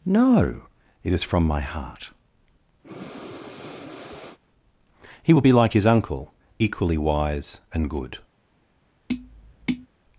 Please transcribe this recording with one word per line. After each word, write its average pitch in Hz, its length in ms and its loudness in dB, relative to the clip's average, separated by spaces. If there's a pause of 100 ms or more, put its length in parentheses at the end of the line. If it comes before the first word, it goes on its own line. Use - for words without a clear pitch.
No! 185 560 2 (420)
It 90 100 0
is 90 100 0
from 85 220 0
my 76 160 0
heart. 69 500 -10 (3000)
He 165 120 4
will 151 100 8
be 131 120 6
like 117 220 6
his 104 160 4
uncle, 98 460 0 (260)
equally 95 380 0
wise 76 640 -2 (120)
and 80 160 -2
good. 67 300 -8 (2000)